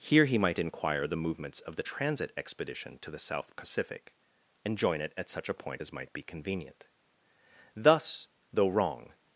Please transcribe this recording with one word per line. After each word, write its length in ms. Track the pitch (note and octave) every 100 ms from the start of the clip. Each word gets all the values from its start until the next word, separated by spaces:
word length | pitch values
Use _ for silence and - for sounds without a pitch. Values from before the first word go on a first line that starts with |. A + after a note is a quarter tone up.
Here 220 | - D3+
he 140 | C#3+ A#2
might 180 | F#2+ E2+
inquire 480 | E2 - D#2 D2
the 180 | D2 E2+
movements 360 | E2 D#2+ C#2+ -
of 160 | -
the 80 | D#2+
Transit 500 | - - C#3+ D3 - -
expedition 640 | - - C#2 C2+ - B1+
to 120 | -
the 80 | D2+
South 340 | - D2 - -
Pacific, 560 | - - F#2+ - - _ _ _ _ _
and 140 | G#2+ G#2+
join 240 | G#2 D2+
it 100 | D#2 -
at 120 | F2+
such 200 | E2 -
a 40 |
point 300 | G2 - C2
as 100 | D2+
might 220 | C2+ C2+
be 80 | D2
convenient. 640 | - E2 D2+ F#2+ C2+ - - _ _ _ _ _ _ - -
Thus, 520 | G#2+ A2+ D#3 - - - _ _
though 160 | G#2+ G2
wrong 460 | G2 F2 B1 - - _